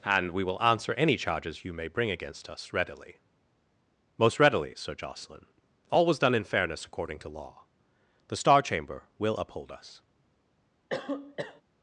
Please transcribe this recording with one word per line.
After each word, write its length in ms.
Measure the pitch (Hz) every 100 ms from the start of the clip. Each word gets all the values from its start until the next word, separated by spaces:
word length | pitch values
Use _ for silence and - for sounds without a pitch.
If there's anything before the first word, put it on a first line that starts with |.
"And 280 | 107 98 90
we 120 | 87
will 180 | 92 92
answer 320 | 117 113 -
any 220 | - 156
charges 500 | - - 80 82 78
you 80 | 92
may 140 | 82 80
bring 220 | 120 117
against 380 | 87 71 - -
us 240 | 82 -
readily 420 | 95 87 69 - - _ _ _ _ _ _ _ _ _ -
most 200 | 113 -
readily, 360 | 147 107 69
Sir 180 | - -
Jocelyn. 540 | 73 69 - - 73 - _ _ _ _
All 160 | 151
was 140 | 170 165
done 160 | 131
in 80 | 120
fairness 420 | 101 107 87 78
according 320 | - - 80 78
to 100 | 78
law. 340 | 76 71 - _ _ _ _ _ _ _
The 80 |
Star 260 | 107 - 139
Chamber 440 | - 90 73 67 - _
will 180 | 107 107
uphold 340 | 87 - 71
us." 300 | - - - _ _ _ _ _ _ _ _ _ - - 277 - - - - _ _